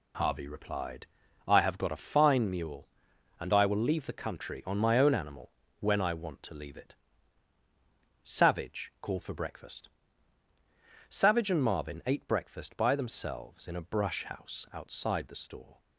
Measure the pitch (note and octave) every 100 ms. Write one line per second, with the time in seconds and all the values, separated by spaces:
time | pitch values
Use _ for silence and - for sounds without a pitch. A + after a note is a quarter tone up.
0 | _ - D#2+ D2 C#2+ D2 - C#2+ C2 B1+
1 | - _ _ _ - G2+ F#2 F#2 F2+ D#2
2 | - D3 D3+ C3 G#2+ F2+ E2 C#2+ - _
3 | _ _ _ _ F#2 G2+ G2+ G#2 B2 D#3+
4 | - - A2+ F2 - C#2 - G2+ A2+ A#2
5 | D3 A#2 D2 C#2 - _ _ _ G#2 G2+
6 | F#2 E2 E2 C#2+ - D2+ D2 C2+ - -
7 | _ _ _ _ _ _ _ _ _ _
8 | _ _ - - E3+ F#2 C2 - - _
9 | - F#2+ - - E2 - - - - _
10 | _ _ _ _ _ _ _ _ _ -
11 | - - G3 A3 G3+ F3 B2+ F2+ D2+ D2+
12 | - C#3 - G2+ - - - - A2+ C#3
13 | A#2+ - D#2+ B1 A#1+ - - F2 E2 G#2+
14 | G2 - - - - - - D#2+ D#2 -
15 | A2+ F2+ D2+ - - B1+ - - _